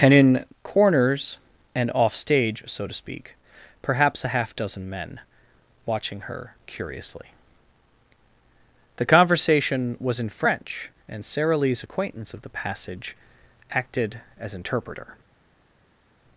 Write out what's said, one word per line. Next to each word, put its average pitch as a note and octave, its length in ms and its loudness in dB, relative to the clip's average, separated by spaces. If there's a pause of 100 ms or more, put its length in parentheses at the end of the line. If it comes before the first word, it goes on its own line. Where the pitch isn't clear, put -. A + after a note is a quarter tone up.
And C#3 120 10
in C3 300 8 (180)
corners C#3+ 720 2 (380)
and A#2+ 180 0
off A#2 220 2
stage, A#2 500 0
so - 220 -8
to F#2+ 60 -10
speak, - 420 -14 (480)
perhaps C#3 420 0
a B2 40 -2
half A#2+ 280 -4
dozen G2 340 -6
men, E2+ 300 -10 (680)
watching G#2+ 360 -4
her - 320 -12 (140)
curiously. - 580 -10 (1700)
The B2 80 -2
conversation D3+ 920 4
was B2 220 -2
in A2+ 80 -4
French, - 600 -4 (200)
and G#2+ 160 -10
Sara D#3 320 0
Lee's C3+ 260 0
acquaintance - 540 -8
of G2+ 80 -16
the G2+ 60 -14
passage - 680 -8 (560)
acted A#2 480 -4 (220)
as G#2+ 120 -8
interpreter. - 640 -8 (1200)